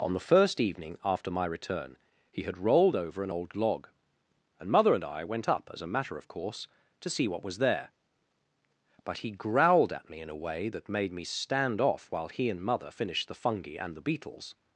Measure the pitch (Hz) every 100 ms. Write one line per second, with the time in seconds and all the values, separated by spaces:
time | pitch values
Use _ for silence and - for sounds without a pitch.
0 | 82 90 - 180 196 - 110 82 80 87
1 | 98 92 - 90 87 82 - 90 65 65
2 | _ _ _ - 85 90 101 147 190 117
3 | 85 85 95 87 87 101 110 80 - _
4 | _ _ _ _ _ _ 87 160 214 110
5 | 78 76 85 113 113 113 - - 85 120
6 | 135 76 _ 87 92 - - _ _ _
7 | 175 - 117 87 98 90 131 92 - _
8 | _ _ _ _ _ _ _ _ _ _
9 | - 87 117 98 110 120 165 180 104 71
10 | - 78 80 76 82 80 110 82 - 104
11 | 98 90 80 - - 135 135 107 131 73
12 | - 85 82 - 123 90 98 117 73 -
13 | 104 82 - 90 123 107 73 78 90 78
14 | 101 151 - - - - _